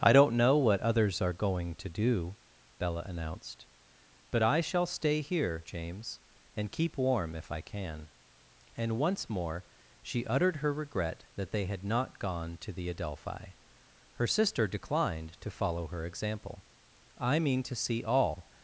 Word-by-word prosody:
"I - - +10
don't 140 -3 +10
know 125 +4 +7
what 110 -9 +5
others 110 -5 +3
are 90 -1 +1
going 90 -3 -1
to 85 +2 -8
do," 100 -2 +1 0.4
Bella 85 -1 -1
announced; 80 -4 -7 0.6
"but 115 - +2
I 145 +10 +5
shall 175 +2 +2
stay 155 -3 +1
here, 145 - -1
James, 85 +7 -7 0.4
and 105 -1 -3
keep 165 -1 0
warm 125 - +1
if 80 +1 -9
I 80 - -3
can!" 80 -4 -8 0.7
and 115 -1 0
once 175 +8 +1
more 85 -4 -3 0.4
she 120 - -2
uttered 150 +5 +2
her 150 - +4
regret 140 - -3
that 100 -3 -5
they 105 -3 0
had 100 0 -5
not 115 +5 0
gone 85 -3 -4
to 105 - -6
the 90 0 -6
Adelphi. 85 -4 -6 0.6
Her 120 - +1
sister 205 - +4
declined 80 -3 -1
to - - -5
follow 85 -1 -2
her 80 0 -5
example. 105 +5 -5 0.5
"I 125 +5 +3
mean 135 -5 +2
to 125 - -5
see 115 +2 0
all 115 -7 +2
105 Hz, 160 wpm, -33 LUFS, 85-130 Hz, 0.7 s, I